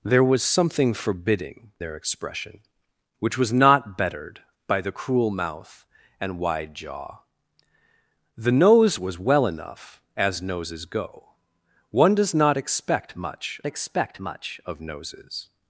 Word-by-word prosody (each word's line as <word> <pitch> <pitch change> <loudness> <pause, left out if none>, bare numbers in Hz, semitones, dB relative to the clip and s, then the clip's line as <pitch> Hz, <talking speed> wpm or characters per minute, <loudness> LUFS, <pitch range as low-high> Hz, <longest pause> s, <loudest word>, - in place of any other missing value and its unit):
There 125 +1 +5
was 130 -2 +4
something 150 -8 +2
forbidding 105 +2 -4
their 80 -3 -8
expression, - - -6 0.6
which 115 +4 -2
was 125 -2 0
not 130 -6 +6
bettered - - -5 0.2
by 95 - 0
the 100 +1 -5
cruel 120 +1 0
mouth 85 -5 -7 0.3
and 95 -2 -6
wide 80 -3 -3
jaw. - - -12 1.2
The 120 +2 0
nose 210 - +7
was 95 -1 -7
well 135 +5 +4
enough, 80 -6 -9
as 95 -3 0
noses 85 -3 -7
go; - - -8 0.6
one 200 +3 +6
does 205 -4 +1
not 150 -2 +4
expect 135 - -2
much - - -8
expect - - -4
much - - -9
of - - -9
noses. 80 -2 -11
105 Hz, 130 wpm, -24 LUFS, 90-135 Hz, 1.2 s, nose